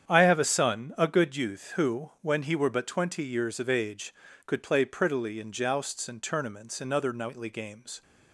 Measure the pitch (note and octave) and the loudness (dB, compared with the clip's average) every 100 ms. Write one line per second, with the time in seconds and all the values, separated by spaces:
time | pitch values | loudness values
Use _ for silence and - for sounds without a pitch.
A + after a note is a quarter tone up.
0 | - E3+ F3+ D#3+ C#3 - C3 G#2+ C3 C4 | 6 8 8 6 4 4 2 2 -6 0
1 | E3 F#3 E3 C#3 A2+ G2 - - C#3+ A#2 | 4 4 4 2 -4 -4 -8 0 0 0
2 | D#3 _ D#3 D3+ C#3 D#3+ C#3 A#2 - - | -8 _ -2 0 0 2 2 0 -2 -2
3 | F3 F3 C#3 A#2+ A#2 G#2+ B2 B2+ G#2+ G2+ | -2 -4 -4 -2 -2 -2 0 0 0 -6
4 | - _ - - - C3+ - C#3+ B2+ - | -14 _ -20 -20 -6 -4 0 2 2 0
5 | F3 C3+ A2+ A2 A2 G#2 B2 C#3 C#3 - | 0 0 -2 -6 -10 -4 -2 -2 -4 -8
6 | - A#2 - D#3+ B2+ G2+ A#2 - C3 C#3+ | -10 -10 -4 -4 -4 -10 -12 -10 -2 0
7 | C3+ A#2+ A#2 A#2+ A2+ A2+ G#2+ G#2 B2 - | 0 -4 -8 -8 -8 -8 -10 -14 -16 -18
8 | _ _ _ | _ _ _